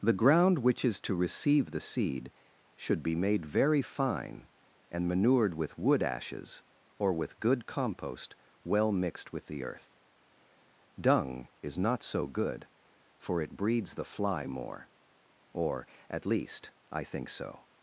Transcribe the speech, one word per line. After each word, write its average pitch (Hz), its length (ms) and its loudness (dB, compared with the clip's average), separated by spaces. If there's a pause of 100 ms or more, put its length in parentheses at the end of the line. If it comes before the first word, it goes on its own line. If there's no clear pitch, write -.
The 107 100 6
ground 156 460 6
which 123 240 2
is 113 180 2
to 101 140 -2
receive 101 540 2
the 78 100 -4
seed 71 520 -2 (460)
should 82 260 0
be 82 120 0
made 92 300 2
very 135 360 2
fine, 65 680 -4 (420)
and 87 180 0
manured 98 480 4
with 78 220 -4
wood 117 240 2
ashes, 62 600 -6 (340)
or 98 160 2
with 80 280 -2
good 123 240 2
compost 90 720 -6 (280)
well 104 300 2
mixed 90 400 -2
with 80 140 -8
the 71 160 -6
earth. 57 300 -10 (1040)
Dung 73 500 2 (120)
is 73 160 -6
not 110 240 0
so 78 260 -2
good; 69 420 -4 (480)
for 87 240 -2
it - 160 -6
breeds 107 380 -2
the 76 100 -6
fly 92 420 -2
more; 57 420 -8 (640)
or, 73 340 -2 (240)
at - 160 -6
least, 98 460 -2 (200)
I 76 120 -4
think 67 240 -6
so. - 380 -10 (180)